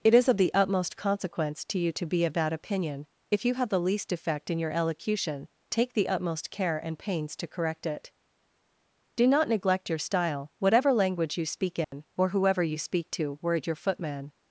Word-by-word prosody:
It 220 Hz, +1 st, +8 dB
is 245 Hz, +1 st, +8 dB
of 255 Hz, -, +5 dB
the 190 Hz, -3 st, +3 dB
utmost 190 Hz, -2 st, +2 dB
consequence 180 Hz, -6 st, -2 dB
to 215 Hz, -, -2 dB
you 170 Hz, -2 st, +1 dB
to 170 Hz, +2 st, -4 dB
be 170 Hz, +1 st, +2 dB
of 160 Hz, -, -2 dB
that 160 Hz, -1 st, +1 dB
opinion. 160 Hz, -4 st, -4 dB, 0.2 s
If 210 Hz, +2 st, +1 dB
you 245 Hz, -, +4 dB
have 250 Hz, -2 st, -1 dB
the 190 Hz, -3 st, +2 dB
least 190 Hz, +4 st, -1 dB
defect 165 Hz, -4 st, -3 dB
in 170 Hz, -, 0 dB
your 160 Hz, -1 st, -2 dB
elocution, 165 Hz, -1 st, -1 dB, 0.2 s
take 240 Hz, +2 st, +1 dB
the 205 Hz, -4 st, +2 dB
utmost 170 Hz, -4 st, -2 dB
care 175 Hz, -6 st, -1 dB
and 160 Hz, 0 st, -6 dB
pains 160 Hz, -5 st, -4 dB
to 170 Hz, -, -6 dB
correct 160 Hz, 0 st, -4 dB
it. 155 Hz, -2 st, -5 dB, 1.0 s
Do 240 Hz, +1 st, +5 dB
not 290 Hz, +4 st, +5 dB
neglect 190 Hz, -4 st, +1 dB
your 165 Hz, -1 st, -1 dB
style, 150 Hz, -5 st, -1 dB
whatever 230 Hz, +8 st, +5 dB
language 185 Hz, -, +1 dB
you 165 Hz, -, -1 dB
speak 180 Hz, +3 st, -3 dB
in, 150 Hz, -3 st, -4 dB
or 185 Hz, 0 st, +3 dB
whoever 195 Hz, -2 st, +3 dB
you 155 Hz, -2 st, -2 dB
speak 170 Hz, +2 st, -3 dB
to, 145 Hz, -3 st, -2 dB
were 170 Hz, 0 st, +2 dB
it 160 Hz, -, -3 dB
your 165 Hz, -, 0 dB
footman. 150 Hz, -5 st, -4 dB
175 Hz, 205 wpm, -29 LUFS, 160-195 Hz, 1.0 s, It